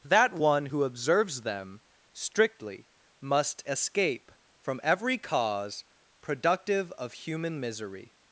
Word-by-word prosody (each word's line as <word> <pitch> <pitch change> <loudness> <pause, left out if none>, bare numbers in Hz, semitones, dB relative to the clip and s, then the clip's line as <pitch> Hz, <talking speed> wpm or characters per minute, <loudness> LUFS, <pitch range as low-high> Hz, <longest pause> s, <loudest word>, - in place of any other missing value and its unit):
That 220 - +6
one 150 -3 +3
who 145 +1 0
observes 130 - +2
them 100 -1 -7 0.3
strictly 215 - 0 0.3
must 140 +2 0
escape - - 0 0.3
from 130 -1 -6
every 230 - +2
cause 105 - -2 0.4
productive 185 +6 0
of 125 -1 -9
human 160 -1 -5
misery. 110 -5 -9
145 Hz, 110 wpm, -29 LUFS, 115-175 Hz, 0.4 s, That